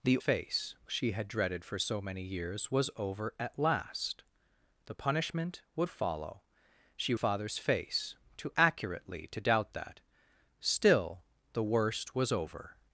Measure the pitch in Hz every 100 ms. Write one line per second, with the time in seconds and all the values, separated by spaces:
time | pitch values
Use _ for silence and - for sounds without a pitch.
0 | 127 127 - 104 - - - - - -
1 | 120 98 104 110 92 87 - 95 - 107
2 | 98 95 92 95 85 104 - 135 131 -
3 | 101 95 107 - 120 - 156 143 - -
4 | - - _ _ _ _ _ _ - -
5 | 139 151 - 165 170 - _ - 170 -
6 | 95 78 78 - _ _ _ _ _ -
7 | - 117 110 101 107 - - 110 - -
8 | - - - - 147 - 165 - 98 85
9 | - 90 80 - 104 113 104 - - -
10 | _ _ _ _ _ _ - - 208 131
11 | 82 90 _ _ _ 117 107 113 110 -
12 | - 127 127 107 80 73 - - _